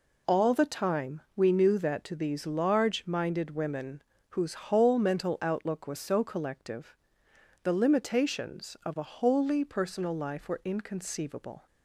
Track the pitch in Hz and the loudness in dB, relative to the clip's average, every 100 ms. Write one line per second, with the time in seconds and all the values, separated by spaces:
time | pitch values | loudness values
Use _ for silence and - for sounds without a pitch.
0 | _ _ - 185 226 254 294 - 190 156 | _ _ 0 4 4 4 0 0 0 0
1 | 131 151 _ - 190 185 190 208 170 143 | -2 -10 _ 2 4 6 4 4 0 -2
2 | - 156 151 147 160 151 175 214 220 - | -6 -4 -4 -2 -4 -2 2 2 2 -2
3 | - 175 170 170 160 151 151 139 131 143 | -4 -2 0 -2 -4 -4 -4 -4 -8 -12
4 | _ _ _ - 165 - - 208 240 247 | _ _ _ -4 -4 -6 0 4 6 4
5 | 202 185 185 - 165 160 160 156 - 143 | 2 2 -2 -2 -2 -2 -2 -6 -6 -10
6 | - 196 233 180 147 135 - 113 - _ | 0 0 0 -4 -6 -8 -8 -10 -10 _
7 | _ _ _ _ _ _ 180 180 247 294 | _ _ _ _ _ _ 0 2 4 4
8 | - 233 285 - 113 - - - 170 156 | 2 0 0 -4 -10 -12 -16 -10 -8 -6
9 | 151 - 240 269 277 294 285 - 185 - | -10 0 4 4 2 0 -2 -2 -4 -2
10 | 175 165 143 143 - 175 185 202 - 190 | -4 -2 -4 -6 -6 -6 -4 -6 -6 -10
11 | - - 147 - 123 143 _ _ | -8 -6 -6 -8 -12 -16 _ _